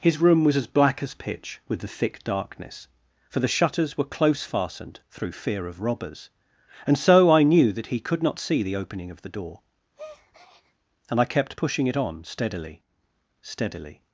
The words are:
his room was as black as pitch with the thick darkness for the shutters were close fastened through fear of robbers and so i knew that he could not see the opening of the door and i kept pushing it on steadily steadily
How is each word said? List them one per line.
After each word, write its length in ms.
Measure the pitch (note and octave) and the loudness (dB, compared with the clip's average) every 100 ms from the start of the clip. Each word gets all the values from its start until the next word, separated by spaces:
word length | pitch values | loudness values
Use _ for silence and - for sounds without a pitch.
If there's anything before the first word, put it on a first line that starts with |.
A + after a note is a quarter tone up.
his 160 | E3+ D3 | 2 4
room 260 | E3+ E3 | 4 6
was 140 | D#3 C#3 | 4 2
as 80 | |
black 380 | A#2+ D3 C#3 - | 0 4 4 2
as 100 | C#3 | -10
pitch 480 | - - F2 - - _ | -8 -10 -10 -12 -18 _
with 120 | G#2+ | -6
the 80 | G#2 | -6
thick 360 | - A#2 - | -4 -4 -4
darkness 640 | - G2 F#2+ - - - - _ _ _ _ | -6 -4 -6 -14 -16 -16 -20 _ _ _ _
for 100 | C3 | -2
the 140 | A#2+ | -2
shutters 460 | - D#3+ - D#3 - | 0 0 0 -4 -4
were 180 | C3+ - | -6 2
close 260 | D#3 C#3+ | 2 2
fastened 560 | - G#2 F2+ - F2 - _ | -4 -4 -4 -8 -16 -18 _
through 240 | - F#2+ | -10 -8
fear 340 | - - G2+ F2+ | -6 -6 -6 -8
of 140 | E2+ | -6
robbers 480 | A2 A#2 E2+ D2 - _ _ _ _ - - | -6 -4 -8 -12 -20 _ _ _ _ -8 0
and 100 | D3 | 2
so 320 | - F#3 F3+ | 6 8 8
i 140 | D#3 | 6
knew 300 | D3 E3+ A#2+ | 6 6 4
that 140 | G2+ - | 2 -4
he 120 | B2 | -6
could 240 | - E3 | -2 -2
not 160 | D#3 - | -2 -4
see 240 | - D3+ | -4 -2
the 140 | F#2+ G2 | 0 -4
opening 340 | G2 G2 F2 | -6 -8 -10
of 120 | E2+ | -12
the 120 | F#2 G#2+ | -12 -10
door 240 | E2+ D#2+ _ _ _ _ D#5 D5 _ _ - _ _ _ _ _ _ | -10 -14 _ _ _ _ -18 -18 _ _ -20 _ _ _ _ _ _
and 120 | A#2+ | -2
i 140 | A#2+ | 0
kept 220 | D3 C3+ | -2 -4
pushing 320 | - D3+ - B2+ | -4 -4 -2 -2
it 120 | C#3 | -2
on 260 | A2 D#2+ | -4 -6
steadily 580 | D#2+ - A2+ F2+ D#2 D#2+ _ _ _ _ _ _ | -14 -6 -6 -4 -10 -14 _ _ _ _ _ _
steadily 600 | - - G#2+ F2 D2+ - _ | -20 -8 -6 -6 -14 -18 _